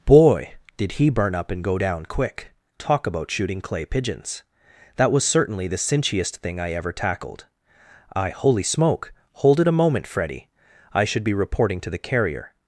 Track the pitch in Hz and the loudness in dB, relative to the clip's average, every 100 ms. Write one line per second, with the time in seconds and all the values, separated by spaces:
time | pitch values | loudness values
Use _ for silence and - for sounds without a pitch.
0 | - 147 160 87 - - _ - 98 - | 10 8 8 4 -4 -18 _ -6 -6 2
1 | 147 113 101 90 85 90 92 95 95 85 | 2 2 -2 -2 -6 -6 -2 -2 -2 -4
2 | 82 - 127 - - _ _ _ - 147 | -6 -6 -6 -8 -20 _ _ _ -2 0
3 | - 85 76 - 95 95 - 90 78 131 | 0 -6 -6 -4 -4 -4 -6 -8 -4 -4
4 | 123 65 - - _ _ _ _ - - | -4 -8 -12 -14 _ _ _ _ -16 0
5 | 131 139 - 165 - 101 92 90 - 143 | 2 2 2 0 0 -4 -4 -4 -2 -2
6 | 139 98 87 - 90 87 87 85 87 - | 0 -2 -4 -6 -10 -6 -6 -4 -6 -4
7 | 98 87 64 - - _ _ _ - - | -4 -4 -10 -16 -20 _ _ _ -20 -20
8 | _ 98 95 - 139 110 92 - 160 - | _ -4 -4 0 2 2 -2 0 0 0
9 | - - _ - 139 143 170 165 165 127 | -6 -18 _ 2 4 4 4 4 2 0
10 | - - 80 67 _ _ _ _ _ 98 | -4 -6 -4 -8 _ _ _ _ _ -2
11 | 104 110 107 101 95 - 110 90 98 87 | 0 0 0 0 -2 0 0 -2 -8 -10
12 | - 127 98 67 - _ | -4 -2 -2 -4 -12 _